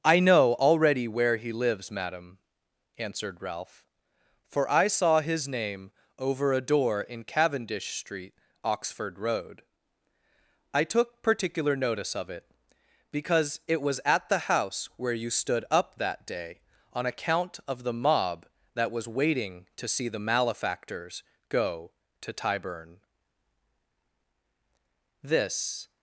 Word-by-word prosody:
"I 160 +3 +8
know 180 -9 +8
already 145 -3 +5
where 120 +1 +2
he 115 +1 -7
lives, 115 -4 -1
madam," 90 -1 -7 0.6
answered - - -6
Ralph, - - -9 0.6
"for 140 -1 0
I - - +5
saw 165 -6 +5
his 160 -2 -1
name 105 -7 -5 0.3
over 135 +1 0
a 130 - +2
door 130 -6 +2
in 115 0 -10
Cavendish 155 -5 0
street, 95 -1 -8 0.3
Oxford - - -4
road; 115 +2 -4 1.1
I 145 +2 +4
took 235 +5 +1
particular 170 -10 +1
notice 115 -6 -2
of - - -6
it, - - -13 0.6
because 150 0 +1
it 165 0 +2
was 140 -2 -1
at - - +3
the - - 0
house - - +1
where 125 -1 -2
you 115 0 -4
stood 115 0 +1
up - - +2
that - - -3
day 85 -1 -9 0.3
on 125 - -3
account 165 +7 -1
of 130 -2 -5
the 125 -1 -2
mob 115 - +1 0.3
that 115 -1 0
was 115 -1 -5
waiting 115 - -1
to 120 - -8
see 120 +2 0
the 110 -1 -7
malefactors 115 +2 -2 0.3
go 85 +1 -1 0.3
to - - -8
Tyburn." 90 -3 -5 2.2
This - - -1
125 Hz, 130 wpm, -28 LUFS, 110-150 Hz, 2.2 s, I